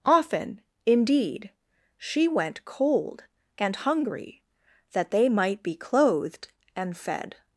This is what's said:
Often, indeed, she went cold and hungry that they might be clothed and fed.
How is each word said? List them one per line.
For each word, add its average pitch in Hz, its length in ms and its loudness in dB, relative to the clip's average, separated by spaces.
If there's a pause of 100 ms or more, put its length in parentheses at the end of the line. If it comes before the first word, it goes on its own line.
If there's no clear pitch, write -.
Often, 302 560 2 (240)
indeed, 233 640 2 (460)
she - 300 0
went 165 380 -4
cold - 600 -2 (320)
and 196 180 -2
hungry 277 680 -4 (500)
that 180 180 -2
they 233 180 4
might 196 340 0
be 165 120 -4
clothed 190 720 0 (260)
and 185 200 -6
fed. - 420 -8 (180)